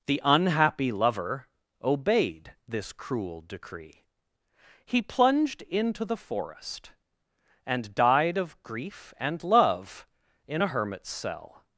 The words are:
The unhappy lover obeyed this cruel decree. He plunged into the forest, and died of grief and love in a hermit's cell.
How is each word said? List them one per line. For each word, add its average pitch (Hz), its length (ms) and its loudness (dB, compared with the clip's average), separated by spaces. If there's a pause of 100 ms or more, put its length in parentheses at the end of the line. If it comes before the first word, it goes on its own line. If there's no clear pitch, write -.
The 143 160 0
unhappy 151 680 4
lover 110 560 -2 (360)
obeyed 139 720 0 (120)
this 110 240 -6
cruel 90 500 -8
decree. 85 640 -16 (800)
He 247 180 -2
plunged 269 640 2
into 220 420 -2
the 220 120 -4
forest, - 760 -10 (720)
and 120 280 -4
died 143 440 4
of 180 260 -6
grief 123 540 -10
and 151 260 -6
love 127 640 2 (400)
in 156 160 -2
a 202 60 0
hermit's 104 420 -4
cell. - 560 -10 (120)